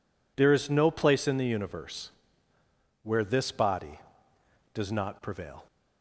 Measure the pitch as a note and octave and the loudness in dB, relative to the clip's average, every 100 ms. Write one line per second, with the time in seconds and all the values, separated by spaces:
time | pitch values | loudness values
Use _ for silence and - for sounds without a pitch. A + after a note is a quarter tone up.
0 | _ _ _ - C#3 C#3 - D3 D#3+ D#3+ | _ _ _ 4 4 4 2 2 2 4
1 | D3+ C#3 - C3+ B2+ A2 F#2+ F2 C#2+ - | 4 4 2 0 0 -2 -4 -8 -12 -14
2 | - _ _ _ _ _ _ _ _ _ | -16 _ _ _ _ _ _ _ _ _
3 | A2 A2+ G2+ C3 - - G#2 F2+ D#2 C#2+ | -2 -2 2 -2 -2 0 0 0 -8 -18
4 | - _ _ _ _ _ _ - G2 A2 | -20 _ _ _ _ _ _ -8 -4 -4
5 | G2 - - F#2+ D#2 C2+ - _ _ _ | -4 -8 -12 -10 -12 -16 -20 _ _ _